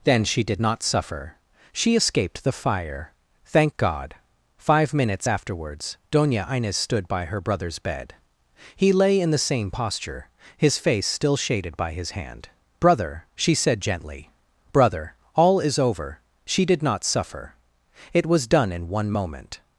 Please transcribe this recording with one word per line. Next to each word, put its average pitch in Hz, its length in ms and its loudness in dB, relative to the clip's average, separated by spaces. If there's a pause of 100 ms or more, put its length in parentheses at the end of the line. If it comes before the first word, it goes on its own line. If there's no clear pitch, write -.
"Then 120 200 4
she 113 200 0
did 101 180 -2
not 113 240 0
suffer? 76 520 -4 (380)
She 233 220 2
escaped - 480 0
the 131 100 0
fire! 80 600 -4 (300)
Thank 156 320 2
God!" 73 400 -2 (400)
Five 156 380 2
minutes 123 340 0
afterwards, 82 720 -6 (140)
Doña 139 400 2
Inez 120 260 -2
stood 104 300 -2
by 90 180 -2
her 101 160 -6
brother's 87 380 -4
bed. 69 360 -8 (600)
He 190 180 4
lay 190 260 4
in 170 120 2
the 147 80 2
same 107 320 -2
posture, 90 600 -6 (280)
his - 220 2
face 113 280 0
still 143 300 0
shaded 90 400 -4
by 82 160 -4
his 85 180 -8
hand. 65 380 -12 (300)
"Brother," 95 560 2
she - 200 0
said 120 260 0
gently 78 500 -6 (420)
"brother, 95 420 2 (220)
all 180 240 4
is 147 180 0
over. 85 400 -2 (260)
She - 200 0
did 165 180 2
not 113 220 0
suffer. - 500 -4 (580)
It 170 140 2
was 156 220 2
done 120 240 4
in 85 160 -6
one 104 240 -2
moment." 82 480 -6 (180)